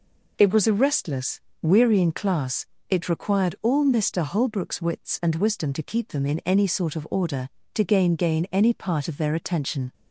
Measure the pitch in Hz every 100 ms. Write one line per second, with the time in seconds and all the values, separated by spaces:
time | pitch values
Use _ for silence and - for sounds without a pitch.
0 | _ _ _ - 202 214 220 202 285 -
1 | - 135 127 - - - 156 202 240 208
2 | 175 - 202 170 131 - - - _ 185
3 | - 165 - 202 185 - 226 277 285 247
4 | - - 143 196 247 208 175 - 165 160
5 | - - 165 160 214 - 143 139 - 226
6 | 220 143 139 160 - 196 202 - 165 156
7 | 147 190 170 135 131 - - - 190 196
8 | 180 165 170 160 175 190 226 226 - 160
9 | 143 143 151 160 - 170 135 143 127 _
10 | _